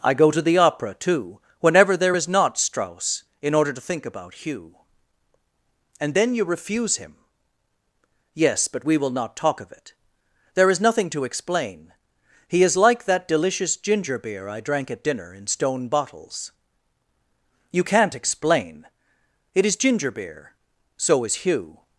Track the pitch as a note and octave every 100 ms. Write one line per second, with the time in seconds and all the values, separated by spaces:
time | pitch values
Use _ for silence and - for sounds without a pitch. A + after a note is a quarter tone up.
0 | B2 C3+ D#3 D#3 D#3+ F3 E3+ - A2 -
1 | F3+ E3 F2+ G#2 _ _ E3 E3+ G3 F3+
2 | F#3 F3 D#3+ G3 D3 - - - F#2+ F2
3 | - - _ _ D3 D3+ D3 B2+ - E3+
4 | B2+ G2+ F2+ - D#3+ B2 E2 _ _ _
5 | _ _ _ _ _ _ _ _ _ _
6 | D3 D3+ A#3 A#3+ F3 E3+ - A3 A3+ -
7 | D#2+ D2 _ _ _ _ _ _ _ _
8 | _ _ _ D#3 D#3 G#2 - C3+ D3 D#3
9 | C#3 B2+ A2+ - D#3 - G#2 - - _
10 | _ _ _ _ _ - F#3+ F3 A3+ A3+
11 | F3 D3+ B2 - - F3 A#2+ E2 E2 _
12 | _ _ _ _ _ F3 F3+ F#3 A3 A#3+
13 | - F#3 F3+ D#3+ F#3 - F3 - - G#3
14 | E3+ B2 A2+ G2+ G2 G#2+ A2+ C#3+ C3 -
15 | D3+ B2+ F2 G2 G2+ - C#3 C3 B2 D3
16 | C3+ D#2+ - - - _ _ _ _ _
17 | _ _ _ _ _ _ _ F3 F3 G3+
18 | G3+ B2+ - - D#3 D#3+ F2 D2+ - _
19 | _ _ _ _ _ F#3+ G#3 G3 C4 A#3
20 | C#3 A2 F2+ D2+ D2 _ _ _ _ _
21 | - C#3 A2+ - F#3 C#3+ D#2+ D#2+ _